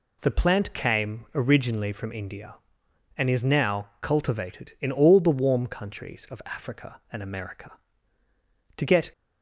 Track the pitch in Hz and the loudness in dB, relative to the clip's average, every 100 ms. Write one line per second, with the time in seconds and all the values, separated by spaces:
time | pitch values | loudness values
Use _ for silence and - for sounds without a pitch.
0 | _ _ 143 - 175 190 196 - 127 110 | _ _ 0 2 2 2 0 -2 0 0
1 | 107 110 - 147 123 143 123 110 104 101 | -2 -8 -6 -2 4 4 4 -2 -4 -6
2 | 113 113 98 98 - - _ _ _ _ | -8 -8 -10 -10 -14 -20 _ _ _ _
3 | _ - 131 127 127 147 110 101 101 _ | _ -2 0 2 2 2 2 -2 -6 _
4 | - 151 139 110 92 - - - 131 135 | -2 0 0 -4 -6 -12 -20 -8 -6 4
5 | 151 190 170 135 131 127 123 - 107 - | 8 8 6 2 2 2 -2 -8 -10 -10
6 | 92 - - - - - - - - - | -14 -14 -16 -14 -12 -10 -10 -12 -16 -18
7 | _ 107 98 98 90 - - - _ _ | _ -10 -6 -8 -8 -14 -18 -20 _ _
8 | _ _ _ _ _ _ _ - 139 180 | _ _ _ _ _ _ _ -8 2 2
9 | - _ _ _ | 2 _ _ _